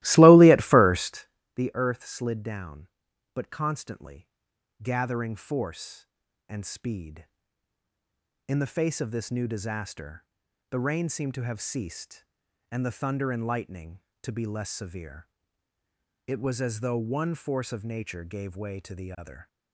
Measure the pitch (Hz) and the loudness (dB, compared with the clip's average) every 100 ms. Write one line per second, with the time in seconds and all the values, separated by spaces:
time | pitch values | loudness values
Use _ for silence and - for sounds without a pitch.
0 | - - 160 170 170 147 - 131 95 90 | 4 10 12 12 12 10 8 8 8 4
1 | - - - _ _ - 127 113 127 117 | -4 -12 -20 _ _ -8 -6 -2 -4 -4
2 | - - 120 110 107 101 87 73 87 _ | -12 -8 -6 -6 -8 -10 -12 -16 -20 _
3 | _ _ _ - - - 151 147 - 104 | _ _ _ -12 -10 -6 -6 -6 -10 -16
4 | 67 71 - _ _ _ _ _ 110 123 | -16 -20 -20 _ _ _ _ _ -6 -4
5 | 123 120 117 107 - 143 95 - - - | -2 -4 -6 -10 -6 -6 -6 -10 -20 -20
6 | _ _ _ _ - 104 98 - 120 101 | _ _ _ _ -14 -12 -12 -10 -10 -10
7 | 80 78 - _ _ _ _ _ _ _ | -12 -18 -20 _ _ _ _ _ _ _
8 | _ _ _ _ - 143 139 - 160 - | _ _ _ _ -6 -4 -4 -2 -4 -4
9 | 117 117 - 123 120 110 110 107 98 - | -6 -6 -6 -6 -4 -6 -8 -8 -10 -14
10 | 73 80 _ _ _ _ _ 127 131 160 | -16 -18 _ _ _ _ _ -6 -4 -4
11 | 170 - 139 131 120 110 - 139 90 - | -6 -6 -8 -6 -8 -8 -8 -8 -10 -12
12 | - - _ _ _ _ _ 123 127 - | -20 -20 _ _ _ _ _ -6 -6 -6
13 | 135 135 135 120 113 120 - 90 80 92 | -6 -4 -4 -4 -4 -6 -8 -14 -16 -20
14 | _ _ - 110 110 107 98 - 95 90 | _ _ -10 -8 -6 -8 -10 -10 -12 -12
15 | 78 73 - _ _ _ _ _ _ _ | -14 -18 -20 _ _ _ _ _ _ _
16 | _ _ - 131 135 120 123 107 123 120 | _ _ -10 -6 -6 -4 -6 -4 -4 -4
17 | 113 139 165 165 - 135 123 110 113 113 | -4 -4 -4 -6 -6 -6 -6 -8 -8 -10
18 | 107 87 85 101 98 90 104 98 - 92 | -10 -12 -10 -10 -10 -10 -10 -10 -12 -12
19 | 92 87 80 65 - _ _ | -12 -12 -16 -18 -20 _ _